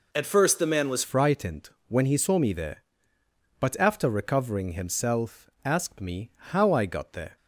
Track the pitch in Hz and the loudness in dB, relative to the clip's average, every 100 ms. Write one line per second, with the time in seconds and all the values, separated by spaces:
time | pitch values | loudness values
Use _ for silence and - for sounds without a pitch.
0 | _ 151 143 202 190 - 160 151 143 127 | _ -6 2 4 4 2 0 0 0 -4
1 | - 131 147 143 95 76 - _ _ 117 | -2 2 2 2 -4 -8 -16 _ _ 0
2 | 135 143 - 190 123 85 78 - _ _ | 2 0 2 2 2 0 -6 -10 _ _
3 | _ _ _ _ _ _ 135 - 202 208 | _ _ _ _ _ _ -4 2 0 2
4 | 143 104 - 139 123 101 92 85 90 - | -2 -2 0 -2 0 -4 -4 -6 -6 -4
5 | 120 120 117 - - _ 135 170 - - | -2 -2 -4 -10 -20 _ -2 -2 -4 -10
6 | 92 90 117 _ - 180 208 143 98 78 | -8 -6 -8 _ -6 2 4 4 2 -4
7 | - - 85 - | -8 -12 -12 -14